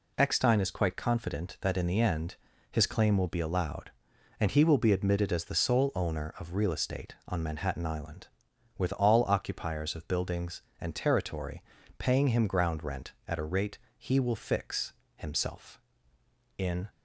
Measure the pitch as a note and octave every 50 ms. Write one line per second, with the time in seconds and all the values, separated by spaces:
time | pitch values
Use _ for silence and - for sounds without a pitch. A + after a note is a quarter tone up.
0 | _ _ _ - C#3+ - - - - B2 A2+ G#2 G2 - - - G#2 F#2+ - -
1 | - A#2+ A#2+ A#2 - - - D#2 E2+ - - - - G2 F2 F#2 F2 F2 F#2 G#2+
2 | A#2 A2 E2 D#2 D#2+ E2+ - _ _ _ _ _ _ _ - A#2 G#2+ - - -
3 | G#2+ G#2+ G2+ F#2+ F#2 F2 - E2+ E2 D#2+ F2 F2+ E2+ D2 - - - - _ _
4 | _ _ _ _ _ _ _ - A2 F#2+ - C#3+ D#3 E3 D3+ A#2 A#2 A2 G2+ F#2
5 | G2+ G2 G2+ G2 G#2 F#2+ F2+ E2 - - - - - - B2 B2+ C#3 C#3 - F#2+
6 | F2+ E2+ D#2+ D#2 D2 D2 - - E2 E2 F2 G2 G#2+ F#2 D#2+ - - - D2 C#2+
7 | - - - _ _ - F#2 E2+ D#2+ D#2 D#2 D2+ - F#2+ F2 E2+ E2+ D#2+ D#2+ D#2
8 | D2 D2 D2+ - - - _ _ _ _ _ _ _ _ _ - F#2+ F2 - -
9 | G2+ G#2 A2 A#2 A#2+ - G2+ F#2+ - - G2 - - E2+ D#2+ D#2 D2+ D2+ - E2
10 | - _ F#2 F2+ F2+ F2+ F2 F2 F2 F2 - - _ _ _ - F2 E2+ - -
11 | - D3+ C#3 G#2 - - - D2+ C#2+ C#2+ C#2 - _ _ - - - - - _
12 | - C3 B2+ C3+ C#3+ C3+ A2+ A#2+ A2+ G2+ - F2+ F2 E2+ D#2+ D#2 D#2 D2 C#2 C2+
13 | C2+ - - _ _ - E2+ D#2 D#2 D#2 F2 F#2+ G#2 G2+ - - - _ _ _
14 | - - C3 C3+ B2+ B2 A#2 - - - B2 - - _ - - - - _ _
15 | _ _ _ - - D#2 - - - - - - - - - - _ _ _ _
16 | _ _ _ _ _ _ _ _ _ _ _ - F#2+ F2+ F2 F2+ F#2+ - _ _